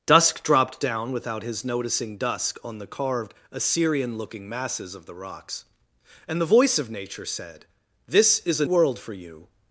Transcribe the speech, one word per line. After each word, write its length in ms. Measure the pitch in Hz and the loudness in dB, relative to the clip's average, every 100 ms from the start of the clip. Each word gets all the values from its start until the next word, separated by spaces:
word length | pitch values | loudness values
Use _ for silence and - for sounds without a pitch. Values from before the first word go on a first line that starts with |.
Dusk 380 | - 160 - - | 8 8 8 0
dropped 360 | - 139 127 - | 2 4 4 -2
down 320 | 131 113 117 | -2 -2 -2
without 320 | 127 120 110 | -4 -4 -6
his 200 | 113 107 | -6 -6
noticing 540 | 127 123 120 - 113 101 | -4 -4 -2 -4 -4 -4
dusk 400 | 123 104 - - | -4 -2 -4 -6
on 160 | 120 110 | -10 -10
the 80 | 101 | -10
carved, 460 | - 135 123 110 - _ | -4 -2 -2 -4 -14 _
Assyrian 680 | 127 - 165 160 147 123 110 | -4 -2 2 2 2 -2 -4
looking 320 | 107 107 98 | -8 -10 -8
masses 460 | 120 131 - 95 | -6 -4 -6 -8
of 100 | 95 | -12
the 80 | 87 | -14
rocks. 520 | 90 95 82 - - - _ _ _ _ - - | -12 -10 -12 -12 -12 -12 _ _ _ _ -18 -6
And 140 | 170 | -2
the 120 | 160 | 6
voice 260 | 226 269 - | 6 6 2
of 100 | 113 | -2
Nature 360 | 107 98 - | -8 -10 -10
said: 400 | 90 - 87 80 - _ _ _ - | -8 -10 -10 -16 -20 _ _ _ 2
"This 320 | 165 220 - | 4 6 2
is 200 | 175 147 | 0 0
a 60 | |
world 360 | 151 180 151 113 | 2 4 4 2
for 140 | - | -8
you!" 360 | 95 85 78 - _ _ | -10 -12 -16 -20 _ _